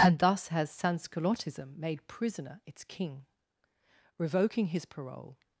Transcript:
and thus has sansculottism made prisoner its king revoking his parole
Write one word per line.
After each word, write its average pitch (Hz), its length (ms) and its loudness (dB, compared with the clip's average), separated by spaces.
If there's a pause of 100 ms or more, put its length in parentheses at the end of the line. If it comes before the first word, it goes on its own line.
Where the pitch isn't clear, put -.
and 175 140 8
thus 185 300 4
has 156 240 0
sansculottism 165 1040 -2
made 160 300 -6
prisoner 175 580 -6
its - 180 -18
king 135 440 -8 (880)
revoking 185 500 2
his 165 180 -2
parole - 520 -12 (220)